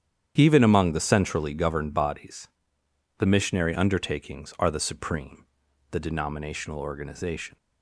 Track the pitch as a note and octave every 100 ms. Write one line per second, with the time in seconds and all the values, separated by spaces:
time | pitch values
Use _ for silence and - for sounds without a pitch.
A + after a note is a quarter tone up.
0 | _ _ _ - D3+ D3+ A2+ G2+ F2+ D#2
1 | - G#2+ F2 E2 D2+ D2+ E2+ D#2+ D2+ D2
2 | D2 D2 - - - _ _ _ _ _
3 | _ _ F#2+ G2 - F#2+ E2 D#2 G2 F#2
4 | - D2 - C2+ D2 - F2 D2+ - -
5 | - E2 C#2 - _ _ _ _ _ E2+
6 | D#2 D#2+ D2 D2 D2+ - - D2+ C#2+ C#2+
7 | C#2+ - F2+ D#2 - _ _ _